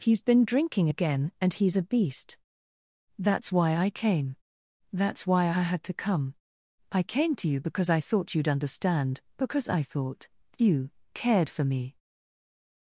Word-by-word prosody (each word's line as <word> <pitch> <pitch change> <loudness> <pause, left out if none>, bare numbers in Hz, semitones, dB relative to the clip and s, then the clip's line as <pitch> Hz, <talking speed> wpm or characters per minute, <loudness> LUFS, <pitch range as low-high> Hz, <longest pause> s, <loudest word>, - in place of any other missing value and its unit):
He's 225 -4 +3
been 245 0 +6
drinking 240 - +1
again 150 -2 0
and 185 -2 +2
he's 195 -3 +2
a 195 - +3
beast. 185 - -1 0.8
That's 195 +1 +1
why 170 -3 +3
I 180 +4 +2
came... 170 -11 -1 0.6
that's 200 +1 -1
why 180 -1 +3
I 180 +1 +1
had 175 -2 -2
to 185 - -4
come... 155 -9 -2 0.6
I 190 - +2
came 300 - 0
to 180 - -2
you 140 -2 -1
because 180 +3 -1
I 165 -2 +3
thought 190 +2 -1
you'd 155 -1 0
understand... 145 -1 0 0.2
because 270 0 -1
I 180 -4 +1
thought... 135 -1 -6 0.3
you... 155 - +2 0.2
cared 205 - +2
for 150 - -3
me." 130 0 -3
180 Hz, 160 wpm, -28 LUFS, 150-200 Hz, 0.8 s, been